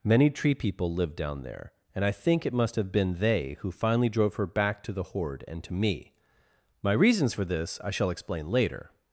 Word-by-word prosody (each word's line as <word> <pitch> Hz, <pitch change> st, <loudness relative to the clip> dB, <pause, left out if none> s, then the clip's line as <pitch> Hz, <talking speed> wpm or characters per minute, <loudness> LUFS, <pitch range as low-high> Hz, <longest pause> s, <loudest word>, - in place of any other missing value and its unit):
Many 125 Hz, +7 st, +6 dB
Tree 145 Hz, 0 st, +2 dB
People 95 Hz, -7 st, -2 dB
lived 85 Hz, -3 st, -2 dB
down 75 Hz, -5 st, -5 dB
there, 65 Hz, -, -12 dB, 0.2 s
and 95 Hz, -, -2 dB
I 100 Hz, -, +3 dB
think 165 Hz, -, +1 dB
it -, -, -1 dB
must 120 Hz, -1 st, +1 dB
have 105 Hz, -4 st, -2 dB
been 95 Hz, -3 st, +1 dB
they 90 Hz, -8 st, +1 dB
who 95 Hz, -, -5 dB
finally 115 Hz, +6 st, +2 dB
drove 105 Hz, -2 st, +1 dB
her 100 Hz, -, -1 dB
back 105 Hz, +3 st, 0 dB
to 110 Hz, -, -6 dB
the 95 Hz, -1 st, -4 dB
horde 80 Hz, -8 st, -6 dB
and 80 Hz, 0 st, -10 dB
to 85 Hz, -, -10 dB
me. 100 Hz, -1 st, -1 dB, 0.7 s
My 100 Hz, -, +2 dB
reasons 190 Hz, -, +5 dB
for 100 Hz, -, -2 dB
this 85 Hz, -2 st, -4 dB
I -, -, -4 dB
shall -, -, 0 dB
explain 85 Hz, -2 st, -6 dB
later. 125 Hz, +1 st, 0 dB
100 Hz, 215 wpm, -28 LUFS, 85-115 Hz, 0.7 s, Many